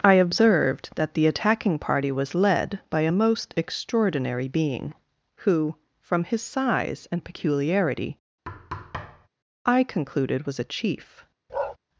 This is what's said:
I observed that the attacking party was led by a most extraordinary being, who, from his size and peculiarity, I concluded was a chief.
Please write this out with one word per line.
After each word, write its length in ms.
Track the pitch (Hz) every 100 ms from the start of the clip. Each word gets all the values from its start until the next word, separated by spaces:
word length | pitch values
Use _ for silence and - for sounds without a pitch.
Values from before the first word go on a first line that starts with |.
I 120 | 202
observed 720 | 190 180 - 220 170 139 139 -
that 180 | - 156
the 140 | - 156
attacking 500 | 147 208 226 208 151
party 340 | - 139 139
was 220 | 135 135
led 460 | 175 202 170 76 196 _
by 120 | 156
a 100 | 160
most 420 | 180 226 220 - -
extraordinary 920 | - - - 233 208 147 127 123 135
being, 460 | 156 151 127 147 - _ _ _ _
who, 400 | - 165 151 - _ _
from 240 | _ 175
his 180 | 170 226
size 640 | - 269 262 151 - 139 -
and 100 | 170
peculiarity, 920 | - - 156 143 143 196 165 117 101 - _ _ - - - - - - - - _ _ _ _
I 180 | - 254
concluded 640 | 254 - 139 - 131 131
was 160 | 147 135
a 40 |
chief. 600 | 120 - 214 139 - - _ _ _ 523 - - _